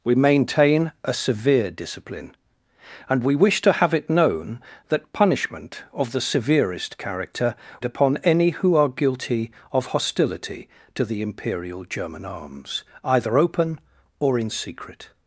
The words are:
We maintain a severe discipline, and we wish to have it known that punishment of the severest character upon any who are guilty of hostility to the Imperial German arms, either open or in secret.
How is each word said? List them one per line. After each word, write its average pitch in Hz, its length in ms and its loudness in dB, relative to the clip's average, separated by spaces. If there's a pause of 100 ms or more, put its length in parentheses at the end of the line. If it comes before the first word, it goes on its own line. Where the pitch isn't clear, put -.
We 120 120 2
maintain 147 760 4 (100)
a 127 100 -2
severe 117 560 2
discipline, - 680 -12 (720)
and 131 160 0
we 143 120 2
wish 202 260 2
to 190 120 4
have 170 200 2
it 156 160 -2
known 117 500 0 (300)
that - 240 -4
punishment - 720 0 (100)
of 131 180 -2
the 123 100 -2
severest 117 760 0
character 98 580 -4 (280)
upon 135 400 2
any 170 280 4
who 175 260 2
are 147 120 4
guilty 127 600 -2 (220)
of 131 140 0
hostility - 840 -2 (260)
to 131 80 0
the 104 180 -2
Imperial 92 600 -6
German 87 400 -8
arms, 73 600 -12 (180)
either 123 340 2
open 165 440 0 (400)
or 135 180 2
in 110 100 -2
secret. - 600 -12 (180)